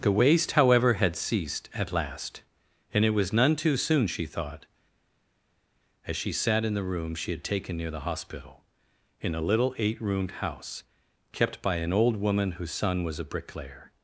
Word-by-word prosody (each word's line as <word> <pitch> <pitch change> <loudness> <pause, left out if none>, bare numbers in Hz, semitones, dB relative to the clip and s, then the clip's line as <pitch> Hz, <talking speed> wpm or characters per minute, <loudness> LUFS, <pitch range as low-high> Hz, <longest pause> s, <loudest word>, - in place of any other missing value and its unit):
The 105 - +3
waste, 145 +12 +5
however, 125 -5 +6
had 95 -5 +1
ceased - - -2
at - - -3
last, - - -4 0.5
and 105 +1 +4
it 110 - +4
was 100 -3 +1
none 130 +8 +5
too 155 -2 +1
soon, 145 -4 +3
she 85 -1 -3
thought, 80 -1 -7 1.4
as - - -4
she - - -2
sat 110 -1 +2
in 110 -2 -1
the 100 - -1
room 85 -3 -4
she 85 - -4
had 80 - -6
taken 95 -3 -3
near 80 0 -4
the 80 -2 -7
hospital, - - -8 0.6
in 85 - -2
a 80 - -4
little 115 +9 +2
eight 110 +1 -1
roomed 95 -3 -2
house, - - -6 0.5
kept - - -1
by 95 -3 0
an 85 +2 -2
old 110 +2 +4
woman 100 -2 0
whose 85 -1 -7
son 90 -3 -1
was 80 -2 -4
a - - -3
bricklayer. 75 - -10
100 Hz, 185 wpm, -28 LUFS, 85-115 Hz, 1.4 s, however